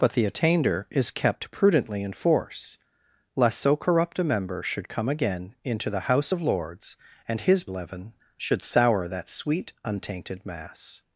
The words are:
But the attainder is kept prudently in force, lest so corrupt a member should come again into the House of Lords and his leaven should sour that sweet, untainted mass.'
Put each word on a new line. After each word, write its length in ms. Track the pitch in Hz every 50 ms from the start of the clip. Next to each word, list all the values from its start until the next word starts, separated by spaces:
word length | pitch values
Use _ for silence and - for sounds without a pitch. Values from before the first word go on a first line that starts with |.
But 120 | 131 117 -
the 120 | 131 110
attainder 600 | 101 - - - 160 170 175 139 107 85 87 101 _
is 220 | - 139 123 -
kept 400 | - - - 135 - _ - -
prudently 500 | - - 202 202 180 139 - - 104 101
in 120 | 101 98 -
force, 680 | - - 170 160 117 - - - - - - - _ _ _ _ _ _ _ _ _ _ _ _
lest 240 | - 123 117 - -
so 160 | - 139 147
corrupt 420 | 147 - - 170 165 170 - -
a 60 | - 175
member 400 | 156 120 101 95 90 92 87 85
should 260 | - - - 90 -
come 180 | - - 110
again 460 | 123 147 151 135 104 92 90 90 92 - _ _
into 280 | 131 117 104 - 123
the 180 | 101 95 - -
House 240 | 127 135 147 -
of 100 | 185 175
Lords 540 | 170 139 101 87 80 80 87 101 - - - _ - - - _ _
and 140 | - 117 110
his 240 | - - 190 185 - -
leaven 420 | 95 92 87 82 95 92 92 113 - _ _ _ _
should 260 | _ - - 127 101
sour 460 | - - - 131 120 120 110 98 90 87
that 220 | 95 90 - -
sweet, 420 | - - - 151 151 180 123 - _ _
untainted 640 | - 120 104 98 - - 98 90 82 - 95 92 _
mass.' 580 | 92 87 80 80 85 - - - - - - _ _ _